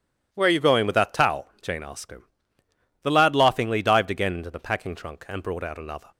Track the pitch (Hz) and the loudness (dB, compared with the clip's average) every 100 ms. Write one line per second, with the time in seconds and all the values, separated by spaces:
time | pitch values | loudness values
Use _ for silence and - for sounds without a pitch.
0 | _ _ _ - 190 165 143 123 104 107 | _ _ _ 0 2 4 4 4 2 2
1 | 101 - 131 71 - _ - 82 73 71 | 0 2 0 0 -10 _ -8 -8 -10 -16
2 | - 69 _ _ _ _ _ _ _ _ | -18 -20 _ _ _ _ _ _ _ _
3 | 139 151 156 139 131 131 113 110 107 110 | 0 4 4 6 4 4 -2 0 2 2
4 | 98 92 98 87 85 - - 107 95 85 | 2 -4 -4 -4 -8 -12 -6 -6 -6 -12
5 | 82 73 - 98 92 87 85 76 78 76 | -14 -16 -12 -10 -8 -8 -8 -10 -12 -14
6 | - | -14